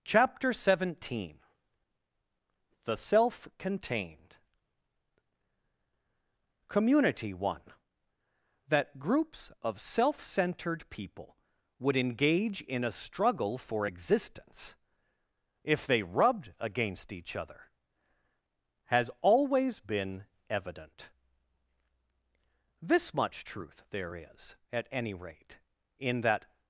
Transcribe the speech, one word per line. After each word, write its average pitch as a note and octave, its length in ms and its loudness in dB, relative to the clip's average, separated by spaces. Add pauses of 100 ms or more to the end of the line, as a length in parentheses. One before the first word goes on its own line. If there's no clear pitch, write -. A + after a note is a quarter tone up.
CHAPTER B3 480 4
seventeen D#3 880 0 (1500)
THE A2 120 0
SELF - 500 2 (120)
CONTAINED G2+ 800 -6 (2250)
COMMUNITY G#3 680 4
one F2+ 260 -2 (1040)
THAT C#3+ 320 0
groups F3+ 520 -2 (100)
of A2 180 -2
self - 420 0
centered F3 680 -2
people - 480 -12 (420)
would C3 160 2
engage D3 680 0
in B2+ 200 -4
a A#2 80 -2
struggle B2+ 680 -2
for G#2+ 260 -4
existence - 920 -4 (880)
if D3 200 0
they A#2+ 160 4
rubbed E3 600 0
against G#2+ 500 -4
each F2+ 240 -12
other - 340 -10 (1160)
has B2 260 2 (100)
always C4 600 2
been G2 440 -4 (240)
evident. F2+ 600 -6 (1700)
This D#4 320 0
much B2 320 -2
truth - 460 -12
there F2+ 260 -4
is - 420 -14 (180)
at A#2 180 -4
any A#2 220 -4
rate - 460 -14 (380)
in B2 220 -2
that A2 380 0 (120)